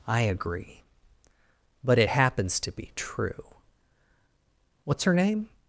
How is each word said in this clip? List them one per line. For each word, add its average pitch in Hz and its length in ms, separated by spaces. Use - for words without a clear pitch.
"I 117 140
agree. 92 600
But 123 160
it 107 100
happens 127 540
to - 100
be - 240
true." - 600
"What's - 180
her 185 100
name?" 214 360